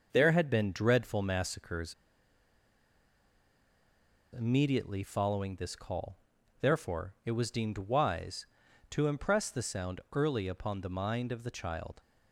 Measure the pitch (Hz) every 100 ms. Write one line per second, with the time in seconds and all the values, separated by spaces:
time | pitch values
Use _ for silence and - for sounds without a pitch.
0 | _ 123 156 165 151 113 104 92 107 123
1 | - 107 98 92 90 - - 85 82 -
2 | _ _ _ _ _ _ _ _ _ _
3 | _ _ _ _ _ _ _ _ _ _
4 | _ _ _ 127 117 131 143 127 95 98
5 | 98 - 101 101 98 95 90 - - 87
6 | - - _ _ _ _ 131 156 - 82
7 | 90 - - 117 117 120 110 101 98 131
8 | 135 82 90 - - _ _ - _ -
9 | 147 147 - 208 - 127 - 98 92 90
10 | - 143 151 123 92 90 107 98 92 92
11 | 101 117 123 117 117 - 90 82 - -
12 | _ _ _